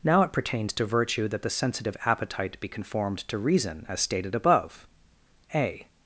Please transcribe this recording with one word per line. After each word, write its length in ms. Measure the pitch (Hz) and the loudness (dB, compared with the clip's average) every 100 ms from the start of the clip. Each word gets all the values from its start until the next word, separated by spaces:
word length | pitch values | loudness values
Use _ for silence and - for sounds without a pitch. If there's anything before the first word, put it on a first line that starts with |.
Now 200 | 156 180 | 6 4
it 100 | 180 | 4
pertains 400 | - - 120 107 | 0 -2 -4 -2
to 120 | - | -2
virtue 420 | 107 117 117 - 107 | 2 2 2 0 0
that 160 | 104 | -2
the 60 | 113 | -2
sensitive 460 | - 131 - 113 98 | 0 -2 0 -6 -2
appetite 540 | 117 117 107 - 95 - | 0 0 0 -4 -4 -6
be 80 | 98 | -10
conformed 520 | - - 110 101 95 - | -8 -4 -2 0 -2 -4
to 100 | 107 | -2
reason, 480 | 117 185 95 78 85 | 2 2 2 -8 -8
as 140 | 92 | -4
stated 320 | - 95 95 | -2 -2 -2
above 540 | 113 170 143 82 - - _ _ _ _ _ _ | 0 4 4 2 -16 -20 _ _ _ _ _ _
(A. 340 | 156 113 - - _ | -2 -2 -4 -18 _